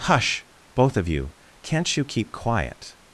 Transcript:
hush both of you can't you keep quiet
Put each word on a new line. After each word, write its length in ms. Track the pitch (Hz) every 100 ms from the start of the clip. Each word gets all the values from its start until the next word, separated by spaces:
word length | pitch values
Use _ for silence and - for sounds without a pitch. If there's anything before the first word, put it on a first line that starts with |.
hush 400 | - 147 - - - - -
both 240 | - 131 107
of 120 | 87
you 260 | 73 67 - - -
can't 360 | - 156 175 -
you 60 | 139
keep 260 | - 107
quiet 640 | - 120 113 64 - - - -